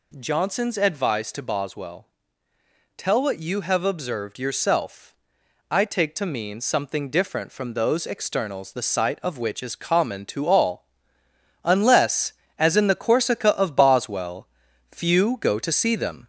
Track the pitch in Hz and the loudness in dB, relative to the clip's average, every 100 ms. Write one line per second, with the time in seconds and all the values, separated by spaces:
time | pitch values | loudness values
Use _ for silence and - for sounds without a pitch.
0 | _ 139 123 151 196 - 240 226 196 147 | _ -12 -2 -2 0 -2 -4 0 0 2
1 | 123 107 110 - 120 101 98 - 90 87 | 0 0 -2 -8 -4 -4 -4 -8 -10 -12
2 | _ _ _ _ _ _ _ _ _ - | _ _ _ _ _ _ _ _ _ -6
3 | 180 226 285 226 160 196 170 185 190 175 | 0 2 2 -2 -4 -4 0 0 0 -4
4 | 123 110 101 - 131 131 202 139 82 - | -4 -4 -6 -6 -4 -2 0 0 -2 -14
5 | - _ _ _ _ _ _ 165 208 - | -20 _ _ _ _ _ _ -2 0 0
6 | 156 - 196 131 104 104 - 151 143 151 | -2 -2 -4 -4 -6 -8 -4 -4 -2 -4
7 | 143 143 190 117 98 - 123 113 113 165 | 0 -2 -2 -6 -8 -8 -6 -2 0 0
8 | - 202 - 135 107 95 98 123 - - | -4 -8 -6 -4 -4 -8 -10 -8 -4 0
9 | 113 147 180 139 117 - 120 - - 170 | 0 -2 -6 -4 -4 -4 -10 -12 0 2
10 | 139 98 98 139 151 190 98 98 _ _ | 2 -4 -6 -4 2 4 2 -2 _ _
11 | _ _ _ _ _ _ 160 190 220 226 | _ _ _ _ _ _ 2 4 6 6
12 | 117 - - _ _ - 160 180 208 190 | 4 -2 -6 _ _ 0 2 4 2 0
13 | - 247 247 233 214 - 190 139 139 131 | 2 2 2 2 2 2 0 6 6 6
14 | - 98 87 92 - _ _ _ _ - | 2 -6 -6 -10 -16 _ _ _ _ -6
15 | 170 175 208 247 123 107 - - 226 214 | 2 4 4 2 0 0 -2 -2 0 0
16 | 101 73 | -2 -4